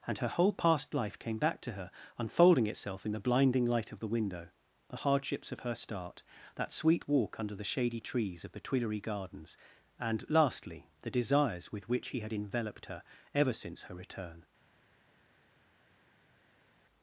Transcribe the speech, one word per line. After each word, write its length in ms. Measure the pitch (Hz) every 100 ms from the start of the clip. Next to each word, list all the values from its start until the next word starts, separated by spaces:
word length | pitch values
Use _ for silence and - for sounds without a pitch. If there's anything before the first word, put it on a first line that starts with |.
| -
And 100 | 110
her 100 | 120
whole 260 | - 190
past 400 | 196 165 151 -
life 260 | 139 104 -
came 180 | 123 110
back 240 | 156 -
to 120 | -
her, 180 | 98 90 - - -
unfolding 500 | 113 - 175 156 107
itself 380 | - 101 98
in 60 | 110
the 80 | 107
blinding 460 | 123 123 135 127
light 260 | 120 120 110
of 80 | 101
the 100 | 110
window: 380 | 117 104 87 85 _ _ _ _
the 80 | -
hardships 540 | 143 139 139 143 -
of 80 | 120
her 160 | 123
start, 480 | 117 - 98 90 - _ - -
that 180 | - -
sweet 340 | - 160 175 -
walk 320 | 143 104 -
under 140 | 107
the 100 | 101
shady 360 | 104 - 123 117
trees 440 | - 127 104 85
of 80 | -
the 80 | 104
Tuileries 420 | - 135 117 107
Gardens, 560 | 110 104 92 78 80 - - - _ _
and, 280 | 117 110 120
lastly, 640 | 156 143 - 101 82 - _
the 100 | 120
desires 600 | 123 113 143 139 87 -
with 160 | 104 110
which 200 | 123 -
he 140 | 123
had 120 | 107
enveloped 540 | 107 104 120 113 - -
her 160 | 87 - - -
ever 180 | 139 143
since 300 | 113 87 82
her 120 | -
return. 520 | 90 90 - 87 82 - _ _ _ _ _ _ _ _ _ _ _ _ _ _ _ _ _ _ _ _ _ _ _ _ _